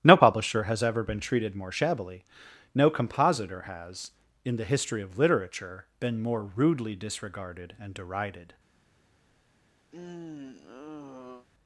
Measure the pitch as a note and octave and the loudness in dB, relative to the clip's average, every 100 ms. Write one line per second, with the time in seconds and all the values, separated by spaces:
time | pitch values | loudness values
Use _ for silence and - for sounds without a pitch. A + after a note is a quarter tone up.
0 | D#3 F#3 A#2+ A2 - A2+ G#2 A2+ A#2 A2+ | 10 12 10 6 -2 -2 -2 0 0 0
1 | G#2+ G#2 - B2 G#2+ G2 F#2 - D3+ D#3+ | -4 -6 -2 0 0 -6 -8 -2 -2 -2
2 | F2+ F#2 _ - - - _ C3 D3+ D#3 | -6 -12 _ -20 -20 -20 _ 4 4 4
3 | A#2+ - D#3 C#3 F#2+ F#2 F#2+ E2+ E2+ F#2 | -2 4 2 2 -4 -10 -12 -12 -14 -14
4 | - _ _ _ B2+ A#2 A2+ C#3 - A2 | -18 _ _ _ -4 -4 0 -2 0 -6
5 | G2 F#2 D#3+ C3 F2+ - F#2 F#2 - _ | -6 2 4 4 0 -10 -12 -16 -20 _
6 | B2 A2+ A#2 A2+ G2+ F#2+ D3+ D3+ A2 G2 | -4 -2 -2 -2 -4 2 2 2 -4 -8
7 | G#2+ - G#2 F#2+ F#2 F2+ F2 - G2+ F#2+ | -8 -8 -10 -12 -12 -12 -16 -14 -12 -12
8 | F2+ F#2+ G#2 F2+ E2+ _ _ _ _ _ | -6 -4 -4 -8 -20 _ _ _ _ _
9 | _ _ _ _ _ _ _ _ _ E3 | _ _ _ _ _ _ _ _ _ -18
10 | F3 F3 E3 D3+ C3+ G2+ D#2 B2 D3+ D3+ | -14 -14 -12 -14 -16 -18 -20 -18 -16 -14
11 | C#3 C3 B2+ B2+ B2 _ | -14 -16 -16 -18 _ _